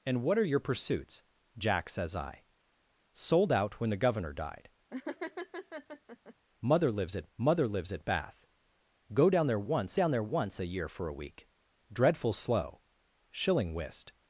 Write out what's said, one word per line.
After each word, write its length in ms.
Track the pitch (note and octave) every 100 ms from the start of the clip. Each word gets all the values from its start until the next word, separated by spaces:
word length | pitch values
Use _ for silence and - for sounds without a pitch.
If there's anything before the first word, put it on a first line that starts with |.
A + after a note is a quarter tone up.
'And 180 | - B2+
what 140 | C3 G#3+
are 40 |
your 160 | G3 C#3
pursuits, 640 | - A#2+ - G#2 C#2 - _ _ _ A2+
Jack?' 320 | G#2 F#2 -
says 260 | - E2+
I. 300 | F2+ C#2 - _ _ _ _ _ _ _
'Sold 380 | - - E3 G3
out 280 | A2+ G2+ -
when 100 | A#2
the 80 | G2
governor 360 | B2 G#2+ D#2+
died. 360 | D2 D#2 - - _ _ C4 D#4 - F4 F#4+ F#4+ F#4 G4+ D#4+ - D4 - A#3+ G3 - _ _
Mother 300 | A#2 E3 D3+
lives 240 | G#2 F2
at 140 | F#2+ - -
mother 300 | B2+ F3 A#2+
lives 240 | G2+ E2+
at 140 | F2+
Bath. 420 | - F2 - - _ _ _ _ _ _ _
Go 160 | G#2+ F3
down 180 | F3+ D3+
there 120 | G#2+
once 400 | G2+ D3 F#2+
down 180 | - E3+
there 120 | B2
once 380 | G#2+ D#3 G2+ -
a 60 | F2+
year 220 | F#2 D2+
for 200 | - E2+
a 60 |
week. 340 | C#2+ C#2+ - - _ _ _ _
Dreadful 400 | G#2+ B2+ D#3+ A#2
slow. 500 | G2+ - A2+ C#2+ - _ _ _ _ _
Shilling 440 | - - E3+ F2+
whist. 380 | D#2+ D2 - - _